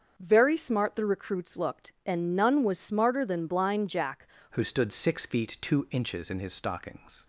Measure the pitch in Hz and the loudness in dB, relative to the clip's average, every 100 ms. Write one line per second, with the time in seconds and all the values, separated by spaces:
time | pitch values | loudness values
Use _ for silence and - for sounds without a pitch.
0 | _ _ 175 214 269 320 - 208 214 - | _ _ 6 6 6 4 2 2 0 0
1 | 214 196 - 190 175 185 156 - - _ | -2 -2 -2 -6 -4 -2 -2 -4 -18 _
2 | - 175 175 185 220 285 226 175 - 208 | -4 -2 0 2 4 4 2 0 -2 2
3 | 233 254 240 175 160 175 190 208 202 180 | 2 0 -2 -2 -2 0 0 0 -2 -2
4 | 139 139 - - - - 110 - 110 - | -4 -8 -20 -20 -8 -2 0 0 0 2
5 | 160 160 - 120 113 - - 143 - 127 | 0 0 -2 -2 -2 -6 0 0 0 -4
6 | 120 90 80 92 95 - 107 90 - - | -4 -6 -6 -6 -4 -4 -4 -6 -10 -16
7 | - - | -18 -18